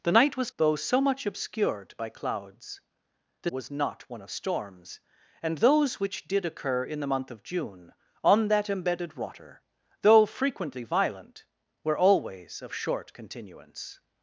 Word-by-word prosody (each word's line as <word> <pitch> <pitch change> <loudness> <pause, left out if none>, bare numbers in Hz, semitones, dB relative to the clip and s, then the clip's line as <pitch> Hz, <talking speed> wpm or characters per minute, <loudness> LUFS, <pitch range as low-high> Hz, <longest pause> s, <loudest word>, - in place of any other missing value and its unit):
The 170 - +2
night 260 +7 +6
was 255 -3 -2
though 155 -1 +3
so 250 - +1
much 275 -4 0
obscured 205 - -2
by 115 0 -5
clouds. - - -7 0.6
The - - -2
was 130 0 -5
not 145 -1 -4
one 120 -4 -10
of 100 - -13
storms, 100 - -5 0.4
and 160 -1 -2
those 280 +1 +4
which 195 0 -4
did 200 0 0
occur 130 -6 -2
in 150 +3 -6
the 145 - -3
month 135 -1 -2
of 115 -4 -13
June, 100 - -7 0.3
on 215 +1 +6
that 210 -1 +2
embedded 175 -4 -2
water, 120 - -10 0.4
though 215 +1 +9
frequently 185 - -3
violent 115 - -2 0.4
were 155 -1 0
always 95 - +2
of - - -11
short - - -4
continuance. - - -12
170 Hz, 155 wpm, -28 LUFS, 130-210 Hz, 0.6 s, though